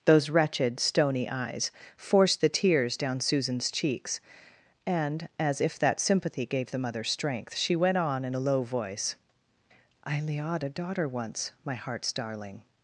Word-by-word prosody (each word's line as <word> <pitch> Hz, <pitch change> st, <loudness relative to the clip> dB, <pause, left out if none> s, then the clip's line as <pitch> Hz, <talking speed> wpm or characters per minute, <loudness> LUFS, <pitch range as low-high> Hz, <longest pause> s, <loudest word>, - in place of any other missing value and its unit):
Those 155 Hz, -2 st, +8 dB
wretched 150 Hz, -6 st, +2 dB
stony 135 Hz, -7 st, +2 dB
eyes 125 Hz, -3 st, -3 dB, 0.2 s
forced 195 Hz, -2 st, +5 dB
the 155 Hz, -, +6 dB
tears 150 Hz, -, +3 dB
down 130 Hz, -2 st, -2 dB
Susan's 125 Hz, -2 st, +1 dB
cheeks, -, -, -2 dB, 0.7 s
and, 160 Hz, -1 st, -1 dB
as 145 Hz, -3 st, 0 dB
if 160 Hz, -, 0 dB
that -, -, +2 dB
sympathy 165 Hz, -10 st, +1 dB
gave 130 Hz, 0 st, -3 dB
the 130 Hz, -, -4 dB
mother 120 Hz, -3 st, -4 dB
strength, 125 Hz, -2 st, -2 dB
she 175 Hz, -, +2 dB
went 185 Hz, +2 st, +3 dB
on 135 Hz, -6 st, 0 dB
in 130 Hz, 0 st, -4 dB
a 130 Hz, -, -2 dB
low 135 Hz, -1 st, +1 dB
voice,' 115 Hz, -5 st, -3 dB, 0.9 s
I 145 Hz, +1 st, -2 dB
liad 155 Hz, +1 st, -3 dB
a 140 Hz, -, -3 dB
daughter 175 Hz, +1 st, -3 dB
once, 120 Hz, -4 st, -5 dB
my -, -, -4 dB
heart's -, -, -4 dB
darling. 105 Hz, -1 st, -8 dB
140 Hz, 160 wpm, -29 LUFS, 125-160 Hz, 0.9 s, Those